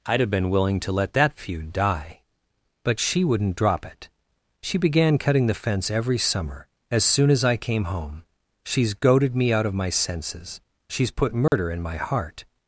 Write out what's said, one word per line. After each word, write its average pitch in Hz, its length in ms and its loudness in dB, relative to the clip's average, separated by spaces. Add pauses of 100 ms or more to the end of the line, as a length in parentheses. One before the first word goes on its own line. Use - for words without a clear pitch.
"I'd 117 140 0
have 120 100 2
been 95 200 0
willing 95 320 2
to - 100 -6
let 98 220 -2
that 147 240 2
feud 80 340 -10
die, 87 500 -4 (640)
but 120 160 -2
she - 240 0
wouldn't 104 320 0
drop 98 300 0
it. - 240 -18 (520)
She - 160 -4
began 160 400 4
cutting 139 300 2
the 110 60 2
fence 101 380 -4
every 117 260 -2
summer 78 500 -4 (220)
as 113 160 2
soon 143 240 4
as 131 140 4
I 123 140 2
came 113 280 -2
home. 80 380 -6 (420)
She's 113 280 0
goaded 131 420 4
me 123 180 2
out 110 120 2
of 101 80 -2
my 92 160 0
senses, - 720 -6 (280)
she's 123 220 -2
put 120 240 -2
murder 117 360 0
in 85 120 -4
my 85 140 -6
heart!" 87 480 -6 (220)